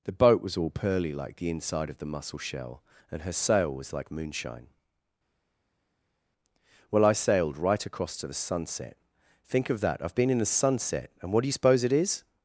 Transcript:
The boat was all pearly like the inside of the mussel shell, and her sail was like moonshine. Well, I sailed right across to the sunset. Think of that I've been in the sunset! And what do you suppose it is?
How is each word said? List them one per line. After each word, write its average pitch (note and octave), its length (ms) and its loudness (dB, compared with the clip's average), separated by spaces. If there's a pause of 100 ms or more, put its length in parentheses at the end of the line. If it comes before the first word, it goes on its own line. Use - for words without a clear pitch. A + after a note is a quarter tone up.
The - 80 -6
boat A#2 300 6
was F#2+ 160 -6
all E2 140 0
pearly F#2 420 -2
like C#2 240 -8
the F2 120 -4
inside D#2+ 400 -4
of D2 80 -12
the D#2 80 -10
mussel D2 340 -8
shell, B1+ 420 -10 (300)
and D#2+ 100 -8
her F2+ 100 -6
sail F2 420 2
was C2+ 200 -10
like C#2 160 -8
moonshine. C#2 580 -8 (2250)
Well, G#2+ 160 6
I G#2+ 80 8
sailed F2 440 2
right F#2 280 0
across - 320 -8
to - 100 -10
the C#2 60 -10
sunset. - 640 -8 (460)
Think C3 260 -2
of A2+ 120 -2
that F2+ 220 -2
I've E2 120 -6
been B2 140 2
in B2+ 100 2
the G#2+ 60 2
sunset! A#2+ 680 -2 (100)
And F2 100 -6
what A2 100 4
do C3 60 -4
you C#3 60 -2
suppose C3 320 4
it B2 100 2
is? E3 300 0 (220)